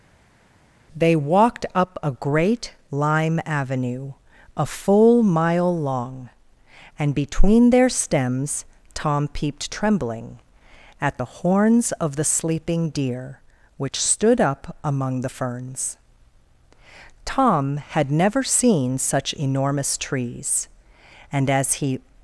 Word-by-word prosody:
They 165 +1 +4
walked 195 +11 +3
up 185 0 0
a 150 - -1
great 155 - -1 0.2
lime 155 +3 +1
avenue, 135 -2 -4 0.4
a 155 - 0
full 220 - +5
mile 175 -1 +2
long, 130 -3 -6 0.7
and 145 -2 -1
between 200 - +4
their 250 +1 +6
stems 140 - -1 0.3
Tom 145 -1 -1
peeped 145 0 -7
trembling 120 - -3 0.6
at 140 -1 -2
the 125 - -5
horns 210 - +2
of 160 -4 -4
the 155 - -2
sleeping 165 +2 0
deer, 135 -2 -6 0.4
which 135 -1 -4
stood 235 +3 +4
up 160 -2 -2
among 135 -3 -3
the 130 - -5
ferns. 130 0 -6 1.3
Tom 145 - +1
had 145 -3 -1
never 200 - +2
seen 145 - +3
such 140 0 0
enormous 140 -1 -1
trees, 125 -4 -3 0.6
and 140 -1 0
as 135 -1 +2
he 135 -4 -3
145 Hz, 110 wpm, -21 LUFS, 135-180 Hz, 1.3 s, their